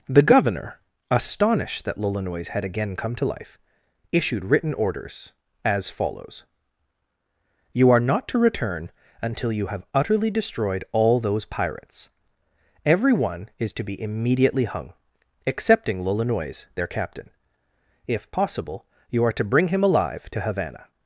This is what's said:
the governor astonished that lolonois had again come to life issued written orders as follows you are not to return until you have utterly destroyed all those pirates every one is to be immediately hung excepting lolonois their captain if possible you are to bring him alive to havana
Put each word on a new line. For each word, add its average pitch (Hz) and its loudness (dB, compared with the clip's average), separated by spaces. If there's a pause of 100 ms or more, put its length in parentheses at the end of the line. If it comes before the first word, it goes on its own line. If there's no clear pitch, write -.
the 139 8
governor 147 4 (300)
astonished - 0
that - -4
lolonois 95 -4
had 101 -4
again 98 -4
come - -4
to 139 -2
life - -6 (520)
issued 113 0
written 151 2
orders - -4 (320)
as 101 0
follows - -6 (1300)
you 127 6
are 120 8
not 127 0
to 247 0
return 98 0 (300)
until 120 -4
you 104 -2
have 101 -8
utterly 208 2
destroyed 104 -2
all 113 4
those 107 -2
pirates - -6 (760)
every 202 4
one 101 0 (100)
is 113 -2
to - -6
be 98 -6
immediately 120 2
hung - -8 (520)
excepting 127 2
lolonois 98 -2 (100)
their 87 -2
captain - -6 (800)
if 113 -4
possible 98 -4 (240)
you 117 0
are 117 2
to - -2
bring 135 2
him 190 0
alive 98 0
to 107 -4
havana 92 -6 (180)